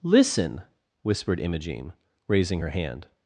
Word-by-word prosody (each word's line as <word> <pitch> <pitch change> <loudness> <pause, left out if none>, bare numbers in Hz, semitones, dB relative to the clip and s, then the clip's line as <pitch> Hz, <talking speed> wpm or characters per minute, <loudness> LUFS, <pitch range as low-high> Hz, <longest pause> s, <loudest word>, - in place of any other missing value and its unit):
"Listen!" 255 +10 +5 0.4
whispered 105 -3 0
Imogene, 85 -2 -5 0.4
raising 95 -4 +3
her 85 0 -4
hand. - - -5
95 Hz, 110 wpm, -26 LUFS, 85-105 Hz, 0.4 s, Listen